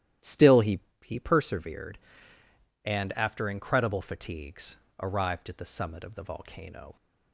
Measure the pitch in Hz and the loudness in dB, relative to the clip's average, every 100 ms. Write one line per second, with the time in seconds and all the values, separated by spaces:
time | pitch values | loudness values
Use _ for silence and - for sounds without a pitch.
0 | _ _ - - 147 127 107 95 _ _ | _ _ -10 8 10 10 6 -2 _ _
1 | - 113 - 165 - 92 82 - 80 - | -12 -10 2 2 2 -6 -6 -10 -12 -16
2 | - - - - - _ _ _ - 104 | -20 -20 -20 -20 -20 _ _ _ -4 -4
3 | 98 - 110 - 104 101 - 131 113 98 | -4 -2 -4 -2 -6 -6 0 0 2 -2
4 | - 87 - 82 71 - - - _ - | -6 -8 -8 -8 -10 -12 -14 -14 _ -10
5 | 95 98 92 87 - 92 85 - 85 82 | -4 -2 -2 -4 -10 -12 -8 -6 -6 -8
6 | - 110 95 80 - - 85 73 71 - | -12 -12 -12 -12 -12 -16 -16 -16 -18 -20
7 | _ _ _ | _ _ _